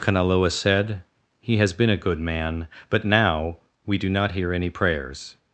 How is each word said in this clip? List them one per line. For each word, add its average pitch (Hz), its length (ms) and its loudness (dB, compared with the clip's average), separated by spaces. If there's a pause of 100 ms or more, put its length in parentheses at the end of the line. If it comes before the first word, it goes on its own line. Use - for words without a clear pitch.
Kanaloa 92 500 2
said: 101 520 0 (360)
"He 117 180 -2
has 104 160 2
been 113 160 2
a 104 60 2
good 87 240 -2
man, 82 480 -4 (220)
but 113 160 0
now 85 520 2 (280)
we 101 120 0
do 98 120 -2
not 98 220 0
hear 90 200 -2
any 87 180 -2
prayers. 73 680 -4 (180)